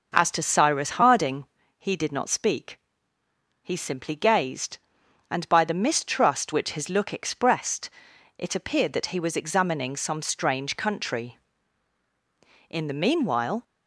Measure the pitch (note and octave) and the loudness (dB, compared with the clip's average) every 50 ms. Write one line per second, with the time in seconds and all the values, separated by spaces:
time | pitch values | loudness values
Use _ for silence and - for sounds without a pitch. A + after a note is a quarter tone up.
0 | _ _ - - F3 - - - D#3+ - - F3+ D3+ D3 D3 C#3 C#3+ - - - | _ _ 2 2 2 2 0 -4 -2 0 4 4 4 4 4 0 -2 -4 2 4
1 | A#3 B3 B3 A3+ D#3+ C3+ C3+ C#3 C#3+ _ _ _ _ _ _ _ - G3 F#3+ - | 6 6 6 6 4 -2 -4 -6 -10 _ _ _ _ _ _ _ -4 -4 -2 -2
2 | D#3+ D3 C#3 C3+ - - - - - A3 D#3 A#2 - - - _ _ _ _ _ | -2 -2 -2 -4 -4 -4 -4 0 0 0 0 0 -6 -14 -20 _ _ _ _ _
3 | _ _ _ _ _ _ _ _ _ _ _ _ _ - F#3 E3+ - - C#3 C3 | _ _ _ _ _ _ _ _ _ _ _ _ _ -6 -6 -6 -4 -6 -6 -6
4 | - - D#3 D3 - A3 A3+ F#3+ C#3 C3 C3 - - - - - _ _ _ _ | -6 -8 -6 2 4 4 4 4 2 -2 -6 -8 -10 -10 -10 -16 _ _ _ _
5 | _ _ _ _ _ _ - F3 E3 _ F3+ E3 E3 D#3+ E3 F3+ G#3 C#4+ E4 - | _ _ _ _ _ _ -4 -4 2 _ 6 6 6 4 0 0 0 2 0 0
6 | - - - - A#3 D#3+ C#3 - - - - C#3+ - - - D#3 C#3+ - F3+ G3+ | -2 -2 2 4 4 4 4 0 -6 -2 -2 -2 -2 -2 -6 -6 -6 -2 -2 -2
7 | - - - - - - - _ B3 B3+ G#3 - - - - - - - _ - | -2 -2 -8 -6 -6 -8 -2 _ 4 4 4 2 0 -6 -6 -6 -8 -14 _ -20
8 | - - - - _ _ _ - - F3+ - F3+ _ - - D#4 F#3 D3 - - | -20 -20 -20 -20 _ _ _ -10 -8 -6 -6 -6 _ -2 0 0 0 0 -2 -4
9 | - - - F3+ D#3+ E3+ D#3+ D#3 - D#3 - G3 F#3 F3+ E3 D3 B2+ B2+ C#3 C#3+ | -4 -2 -4 -2 -2 -2 -2 -4 -6 0 2 2 2 2 0 -2 -4 -6 -6 -6
10 | - - D#3 D#3 D3+ - - - - D3+ C3 C3 C#3 C#3+ - - - G#3+ G#3 - | -4 -4 -4 -4 -4 -6 -4 0 0 0 0 0 -4 -6 -6 -4 -2 -4 -2 -2
11 | - - - A#2 A#2 A#2+ - _ _ _ _ _ _ _ _ _ _ _ _ _ | -4 -4 -4 -4 -6 -8 -14 _ _ _ _ _ _ _ _ _ _ _ _ _
12 | _ _ _ _ _ _ _ _ _ _ _ _ _ _ - E3 D#3+ D3 C#3 C#3+ | _ _ _ _ _ _ _ _ _ _ _ _ _ _ -6 -6 -4 -4 -2 0
13 | E3+ A3+ D#4+ F4 C4 E3+ B2 A#2+ A#2 B2 F#3+ A#3 - _ _ _ _ | 2 2 2 2 2 2 2 0 0 0 -2 -4 -6 _ _ _ _